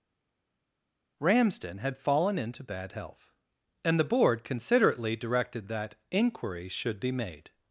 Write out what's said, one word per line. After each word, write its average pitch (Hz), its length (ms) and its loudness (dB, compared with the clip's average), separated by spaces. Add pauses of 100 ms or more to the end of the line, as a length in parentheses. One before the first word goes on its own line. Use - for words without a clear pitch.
(1200)
Ramsden 170 600 2
had 131 180 -4
fallen 170 400 0
into 123 260 -6
bad 95 300 -8
health, - 400 -12 (520)
and 165 140 2
the 156 60 4
Board 160 400 4
considerately 127 720 2
directed 117 520 -2
that 110 280 -6 (140)
"inquiry 107 580 -2
should 101 320 -4
be 127 100 -2
made." 98 400 -6 (200)